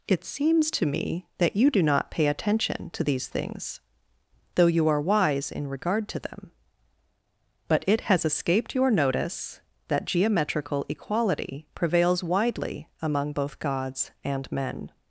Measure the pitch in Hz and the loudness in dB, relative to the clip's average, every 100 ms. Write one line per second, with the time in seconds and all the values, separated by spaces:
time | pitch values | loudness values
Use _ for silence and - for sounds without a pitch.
0 | - 185 - - 302 330 302 - 147 - | 2 0 0 0 4 4 2 2 0 0
1 | - 165 - - 175 196 269 214 156 143 | -2 -4 -8 0 0 4 4 6 4 2
2 | - - 147 147 - 220 - - 175 - | 0 0 0 2 0 0 -2 -6 -8 -4
3 | 160 131 - - - - - - _ _ | -2 -2 -2 -4 -4 -8 -10 -12 _ _
4 | _ _ _ _ _ - 170 165 156 147 | _ _ _ _ _ 4 4 4 2 2
5 | 156 214 175 139 139 147 143 135 170 208 | 2 2 2 0 -4 -6 -6 -4 -2 -2
6 | 214 - - - - _ _ _ _ _ | -4 -8 -8 -12 -16 _ _ _ _ _
7 | _ _ _ _ _ _ _ 160 - 220 | _ _ _ _ _ _ _ 0 2 0
8 | - 190 156 - - 180 - 254 262 202 | 2 2 2 -2 0 0 0 0 2 2
9 | 135 131 147 - - - _ _ - 147 | 2 0 -4 -6 -12 -16 _ _ -4 -2
10 | - 170 214 196 147 151 - 143 - 151 | 0 0 2 2 0 -2 -2 -4 -2 -8
11 | - 214 226 165 - 143 - - 165 170 | -4 0 0 -2 -4 -10 -14 -4 0 4
12 | 175 180 170 185 233 - - - - _ | 2 0 0 0 0 -2 -6 -8 -12 _
13 | 160 147 147 143 143 - 143 135 131 131 | -2 -2 -2 -2 -4 -4 -4 -4 -4 -6
14 | - _ 139 139 135 139 131 - - _ | -10 _ -4 -4 -4 -4 -4 -6 -12 _
15 | _ | _